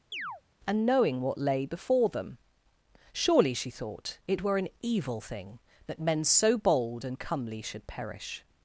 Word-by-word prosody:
And 215 +3 +1
knowing 245 - +4
what 130 +1 -2
lay 135 -1 0
before 225 - +2
them, - - -8 0.7
"surely," 320 - +5
she 125 +2 -3
thought, 110 -4 -9
"it 190 -1 0
were 200 -1 +1
an 185 -2 -2
evil 180 - -2
thing 105 0 -11 0.3
that - - -8
men 160 -1 0
so 220 +10 +7
bold 120 - +1
and 130 0 -7
comely 115 -9 -5
should - - -9
perish." - - -9
155 Hz, 155 wpm, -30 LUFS, 125-205 Hz, 0.7 s, so